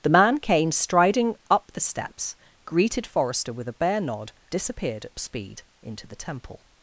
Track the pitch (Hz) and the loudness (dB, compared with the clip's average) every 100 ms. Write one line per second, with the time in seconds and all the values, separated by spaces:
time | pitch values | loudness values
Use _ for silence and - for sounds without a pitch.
0 | 151 170 208 294 - 165 160 - - 180 | 6 6 6 2 2 4 4 0 2 4
1 | 180 240 233 220 _ 196 - - - - | 4 4 0 -4 _ 0 0 -6 -4 -4
2 | 113 - - - _ _ - 165 226 - | -8 -10 -10 -12 _ _ -2 2 2 0
3 | - 170 127 127 - 117 120 - 170 208 | -4 -2 0 -2 -4 -8 -10 -2 0 0
4 | 160 107 107 _ _ 175 - - 156 107 | -4 -6 -10 _ _ -4 -4 -4 -6 -6
5 | - - - 123 98 107 - _ - 107 | -12 -10 -8 -8 -10 -16 -20 _ -14 -12
6 | - 101 - 135 - - _ _ | -14 -14 -10 -10 -12 -18 _ _